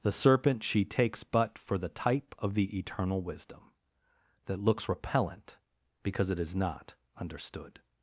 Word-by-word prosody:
The 105 - +3
serpent 130 0 +6
she 105 -2 +3
takes 115 +2 +1
but 115 -1 +1
for 100 - -2
the 90 -2 -5
type 135 - -1
of 100 -2 -2
the 100 -1 0
eternal 95 0 -2
wisdom 90 - -11 0.7
that 95 0 -4
looks 110 +2 +2
repellent - - -2 0.5
because 100 -1 0
it 90 - -1
is 85 +1 -4
not 95 -3 -3 0.2
understood. - - -10
100 Hz, 150 wpm, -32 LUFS, 95-115 Hz, 0.7 s, serpent